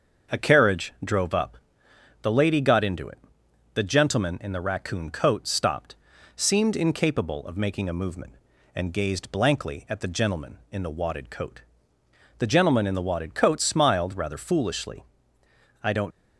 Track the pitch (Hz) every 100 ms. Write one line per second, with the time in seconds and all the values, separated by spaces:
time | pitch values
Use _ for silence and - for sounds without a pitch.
0 | _ _ _ 113 - 147 110 90 - -
1 | 101 101 87 92 65 - _ _ _ _
2 | _ _ 110 117 160 156 135 113 101 87
3 | 69 - - _ _ _ _ - 101 143
4 | 147 127 90 87 104 92 92 92 - 92
5 | 80 - 147 107 - - 98 69 - -
6 | _ - - - - 202 220 - 160 -
7 | 160 143 80 73 - 87 104 101 95 85
8 | 95 85 - - _ _ _ - 90 95
9 | 98 92 - 98 127 143 78 73 - 107
10 | 95 87 110 85 62 - _ 101 87 78
11 | 85 76 64 - - - _ _ _ _
12 | _ _ _ _ 117 151 185 123 101 95
13 | 90 85 80 - 196 156 - 160 143 95
14 | 90 98 78 76 - 175 104 - - 53
15 | - _ _ _ _ _ _ _ 110 104
16 | 101 _ _